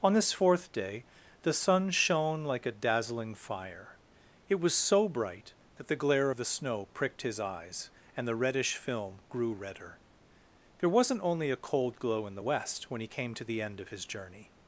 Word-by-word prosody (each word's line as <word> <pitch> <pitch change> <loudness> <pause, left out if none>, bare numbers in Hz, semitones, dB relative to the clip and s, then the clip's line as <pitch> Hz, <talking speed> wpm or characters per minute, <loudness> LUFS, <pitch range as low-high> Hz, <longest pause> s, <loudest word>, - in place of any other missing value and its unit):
On 195 0 +7
this 215 -1 +7
fourth 180 -2 +4
day 100 +6 -6 0.4
the 160 - +2
sun 190 +2 +4
shone 155 -3 +4
like 130 -5 -3
a - - -1
dazzling 115 0 -1
fire. 95 -3 -10 0.5
It 195 - +2
was 175 -1 +3
so 205 +1 +6
bright 120 - -5 0.2
that - - -14
the 155 - +1
glare 145 -2 +3
of 135 -2 0
the 120 - -5
snow 110 -9 -1
pricked 135 -2 -3
his 110 -1 -3
eyes, 90 -3 -6 0.3
and 120 -2 -4
the 115 - 0
reddish 130 +2 +1
film 100 -7 -6
grew 120 -2 -2
redder. 100 -2 -12 0.8
There 175 - +4
wasn't 245 +1 +4
only 165 -5 0
a 130 - 0
cold 125 -4 -1
glow 110 -4 -2
in 100 - -12
the 100 - -11
west - - -2
when 120 - -6
he 110 - -7
came 120 0 -5
to - - -7
the 115 -1 -3
end 105 -2 -7
of - - -12
his 95 -3 -7
journey. 95 +2 -12
120 Hz, 195 wpm, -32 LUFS, 105-155 Hz, 0.8 s, On